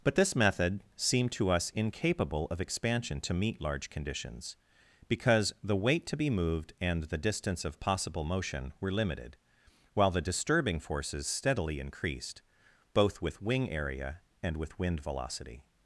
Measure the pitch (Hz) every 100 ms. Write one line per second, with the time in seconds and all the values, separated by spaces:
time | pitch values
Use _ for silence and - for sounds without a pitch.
0 | - - 196 131 104 - 90 101 - -
1 | - 127 123 - 98 87 - 107 110 -
2 | 160 175 76 76 80 85 - - 113 120
3 | 120 71 - 87 107 - 78 71 - -
4 | 71 65 65 58 - - _ _ _ _
5 | - 117 123 113 101 - 98 101 110 165
6 | - 151 151 101 82 82 73 - 90 85
7 | 78 80 107 - - 87 80 - - 95
8 | - 87 76 92 - 71 65 - 95 98
9 | 104 71 58 - _ _ _ _ _ -
10 | 98 90 82 - - 160 135 82 - 73
11 | - 76 69 - 135 120 80 73 69 -
12 | 90 65 - - _ _ _ _ _ -
13 | 101 - 82 - 101 131 127 78 71 67
14 | 67 80 _ _ 92 78 78 - 90 82
15 | 76 67 64 - 71 58 _ _